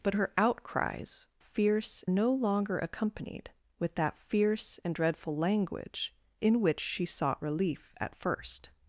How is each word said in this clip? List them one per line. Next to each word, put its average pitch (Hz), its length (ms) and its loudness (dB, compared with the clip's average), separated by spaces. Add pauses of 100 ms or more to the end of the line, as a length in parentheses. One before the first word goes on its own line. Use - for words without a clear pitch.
But 196 120 0
her 202 240 0
outcries - 880 0 (140)
fierce 214 680 0
no 208 220 2
longer 202 460 0
accompanied - 720 -6 (280)
with 170 160 -2
that 156 240 0
fierce 214 680 0
and 170 100 0
dreadful 160 420 0
language - 800 -2 (260)
in 226 200 4
which 170 200 4
she - 260 -4
sought - 360 -2
relief 160 580 -2
at - 160 -6
first. - 540 -6 (180)